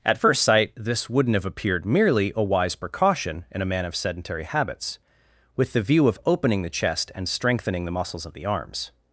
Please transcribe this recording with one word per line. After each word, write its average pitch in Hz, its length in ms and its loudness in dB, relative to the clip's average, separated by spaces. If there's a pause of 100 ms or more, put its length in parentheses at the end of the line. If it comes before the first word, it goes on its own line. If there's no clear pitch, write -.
At 110 140 2
first 185 280 2
sight, 110 340 4
this 113 320 -4
wouldn't 120 260 2
have 95 100 2
appeared 90 400 -2
merely 120 520 2
a 110 60 0
wise 92 320 2
precaution 90 760 -2
in 95 100 -6
a 95 60 -2
man 92 180 -2
of 85 120 -8
sedentary 87 480 -6
habits, - 540 -4 (580)
with - 160 0
the 117 100 2
view 143 240 4
of 107 180 2
opening 123 380 2
the 85 80 -4
chest - 440 -2
and 92 140 -6
strengthening 104 560 0
the 85 60 -4
muscles 87 340 -4
of 80 80 -12
the 76 120 -12
arms. - 480 -4 (200)